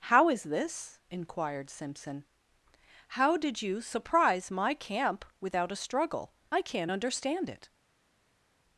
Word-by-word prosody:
"How 255 Hz, +8 st, +9 dB
is 255 Hz, -, +1 dB
this?" 280 Hz, -, -4 dB
inquired 155 Hz, -5 st, -5 dB
Simpson. 145 Hz, 0 st, -10 dB, 0.8 s
"How 280 Hz, +6 st, +5 dB
did 290 Hz, -9 st, -2 dB
you 200 Hz, +1 st, -2 dB
surprise 235 Hz, -, +3 dB
my 195 Hz, +8 st, +1 dB
camp 205 Hz, -8 st, -1 dB, 0.2 s
without 185 Hz, -1 st, -1 dB
a 200 Hz, -, -5 dB
struggle? 295 Hz, +6 st, -2 dB, 0.2 s
I 360 Hz, -, +3 dB
can't 180 Hz, -, -3 dB
understand 260 Hz, -, -1 dB
it." -, -, -14 dB
205 Hz, 125 wpm, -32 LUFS, 175-275 Hz, 0.8 s, How